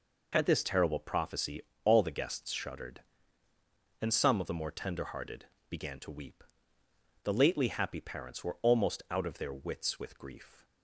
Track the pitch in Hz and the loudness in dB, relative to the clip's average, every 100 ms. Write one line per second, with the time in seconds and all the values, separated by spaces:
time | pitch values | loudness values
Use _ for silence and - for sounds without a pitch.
0 | _ _ _ 160 156 160 - 95 87 - | _ _ _ 2 4 2 4 2 4 2
1 | - 87 78 82 - 73 _ _ 104 113 | -2 -2 -2 -6 -6 -8 _ _ 6 6
2 | 82 69 64 - - - - 65 64 - | 6 -4 -6 -8 -8 -8 -8 -8 -12 -14
3 | _ _ _ _ _ _ _ _ _ _ | _ _ _ _ _ _ _ _ _ _
4 | 113 - 139 107 87 85 78 - 98 85 | -2 2 2 2 0 -2 -4 -4 -6 -4
5 | 76 67 65 60 - _ _ 85 76 67 | -6 -6 -8 -10 -14 _ _ -8 -6 -8
6 | - 73 67 - - _ _ _ _ _ | -10 -10 -12 -14 -20 _ _ _ _ _
7 | _ _ - 104 147 151 120 - 95 80 | _ _ -2 4 4 4 0 0 -4 -4
8 | - 78 64 - - - 117 120 95 - | -8 -10 -10 -8 -6 2 4 4 4 -2
9 | - 92 85 78 71 67 80 76 - - | -4 -2 -2 -4 -6 -6 -6 -4 -6 -6
10 | 67 - 67 - - - _ _ | -10 -10 -14 -14 -18 -20 _ _